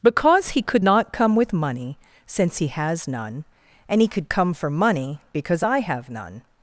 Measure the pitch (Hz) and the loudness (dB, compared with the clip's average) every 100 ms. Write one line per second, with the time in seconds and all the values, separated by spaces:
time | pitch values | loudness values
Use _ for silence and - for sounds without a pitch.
0 | 233 - 302 370 370 - - 247 196 208 | 4 4 4 4 2 -4 0 2 4 4
1 | - - 226 220 240 175 147 123 123 143 | 2 0 2 2 0 -2 -2 -4 -8 -12
2 | _ _ - - 175 - 151 151 151 165 | _ _ -10 -2 0 0 -4 -2 -4 -4
3 | - 127 110 123 - _ _ _ - 208 | -6 -8 -8 -12 -14 _ _ _ -2 2
4 | 220 208 151 - 180 170 151 147 226 247 | 2 0 -2 0 0 0 -4 0 0 0
5 | 135 147 _ 151 - 170 220 269 196 127 | -4 -10 _ -8 -2 0 0 0 -2 -6
6 | 117 113 87 101 _ _ | -6 -12 -12 -16 _ _